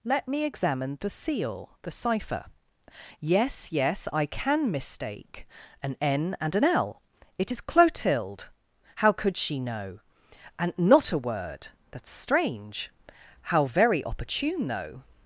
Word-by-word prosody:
Let 265 Hz, +3 st, -1 dB
me 290 Hz, +3 st, -1 dB
examine 140 Hz, -, -2 dB
the 205 Hz, -, -4 dB
seal, 315 Hz, +6 st, -2 dB
the -, -, -8 dB
cipher. 230 Hz, -3 st, -2 dB, 0.7 s
Yes, 195 Hz, -, +1 dB
yes, 155 Hz, +4 st, +2 dB
I 155 Hz, 0 st, 0 dB
can 280 Hz, -, 0 dB
mistake; 140 Hz, -5 st, -3 dB, 0.4 s
an 135 Hz, -1 st, -4 dB
N 150 Hz, +6 st, 0 dB
and 155 Hz, +3 st, -2 dB
an 205 Hz, -, +3 dB
L, 345 Hz, +4 st, +2 dB, 0.4 s
it 190 Hz, +7 st, +1 dB
is 250 Hz, -, +3 dB
Clotilde! 340 Hz, 0 st, +2 dB, 0.5 s
How 215 Hz, -1 st, +6 dB
could 195 Hz, -1 st, -2 dB
she 145 Hz, -3 st, +1 dB
know? 110 Hz, -7 st, -7 dB, 0.6 s
And 175 Hz, 0 st, -1 dB
not 235 Hz, -, +7 dB
a 160 Hz, -, 0 dB
word, 120 Hz, -5 st, -7 dB, 0.2 s
that's -, -, -6 dB
strange! 105 Hz, 0 st, 0 dB, 0.5 s
How 155 Hz, -4 st, +3 dB
very 185 Hz, -, +3 dB
opportune, 310 Hz, +5 st, -2 dB
though! -, -, -7 dB
180 Hz, 135 wpm, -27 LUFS, -, 0.7 s, not